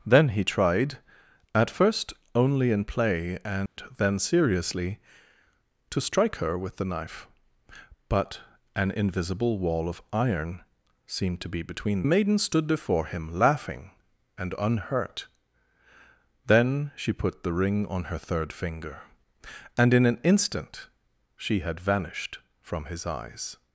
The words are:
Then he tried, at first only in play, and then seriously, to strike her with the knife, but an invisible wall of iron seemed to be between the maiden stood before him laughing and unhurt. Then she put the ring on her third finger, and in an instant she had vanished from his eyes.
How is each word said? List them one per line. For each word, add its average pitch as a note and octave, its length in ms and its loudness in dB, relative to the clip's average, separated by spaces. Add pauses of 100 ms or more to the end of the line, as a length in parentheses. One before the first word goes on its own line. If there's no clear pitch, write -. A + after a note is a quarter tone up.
Then C3+ 240 8
he G2+ 140 0
tried, G2+ 540 2 (560)
at A2+ 160 4
first - 440 0 (200)
only C3 380 4
in G#2 140 2
play, F2+ 600 -2
and G2 360 -4 (160)
then G2+ 200 2
seriously, F#2+ 840 0 (920)
to C#3 100 -2
strike - 360 0
her E2 200 -2
with F#2+ 200 -6
the G2 80 -2
knife, E2 420 -8 (840)
but - 300 0 (360)
an G2 160 0
invisible G2 680 -2
wall E2 300 0
of E2 120 -8 (100)
iron F2+ 500 -2 (440)
seemed F2 360 -4
to - 80 -8
be E2+ 120 -4
between F#2+ 420 -2
the C#3 100 2
maiden G#3 280 2
stood D#3+ 280 0
before F#2+ 400 0
him E2 300 -8
laughing F#2+ 540 0 (460)
and F#2 200 -6
unhurt. A2+ 680 -2 (1200)
Then B2+ 480 4
she - 180 -4
put - 300 -2
the F2 100 0
ring G2+ 340 2
on F2+ 180 -4
her D#2+ 120 -6
third D#2+ 360 -4
finger, E2 480 -8 (760)
and B2 160 6
in B2 120 8
an A#2+ 180 2
instant - 640 0 (480)
she - 240 -2
had E2 200 -4
vanished F#2 600 -2 (200)
from D2+ 260 -8
his E2 200 -10
eyes. A#1 520 -10 (160)